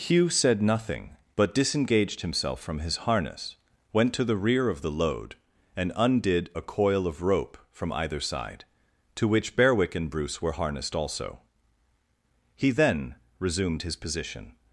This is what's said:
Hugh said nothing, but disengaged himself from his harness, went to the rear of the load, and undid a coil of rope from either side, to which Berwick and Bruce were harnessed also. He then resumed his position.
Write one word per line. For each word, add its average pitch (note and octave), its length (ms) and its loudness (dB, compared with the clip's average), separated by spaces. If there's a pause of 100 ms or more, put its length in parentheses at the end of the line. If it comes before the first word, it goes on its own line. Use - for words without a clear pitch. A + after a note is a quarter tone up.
Hugh F3 280 4
said A#2+ 340 2
nothing, G#2 520 -2 (200)
but G#2 180 4
disengaged B2+ 680 2
himself D2 380 -4
from D#2 200 -6
his D#2+ 260 -4
harness, G2 500 -2 (380)
went A#2+ 220 2
to C3 100 0
the A2+ 100 2
rear A#2+ 320 2
of E2 140 -2
the D#2+ 80 -2
load, D2 460 -2 (400)
and F2+ 200 -2
undid G#2 580 2
a E2 80 -6
coil G2 440 2
of D#2+ 160 -4
rope F2 360 0 (160)
from E2+ 180 -6
either D#2 300 -4
side, A1+ 420 -8 (520)
to A#2 120 0
which - 300 2
Berwick A#2+ 380 4
and E2 140 -2
Bruce D2 320 -4
were E2 120 -2
harnessed D2 420 -4
also. C2+ 440 -6 (1160)
He C#3 160 2
then G2+ 440 0 (240)
resumed F2 440 0
his E2 140 -6
position. D2 560 -8 (200)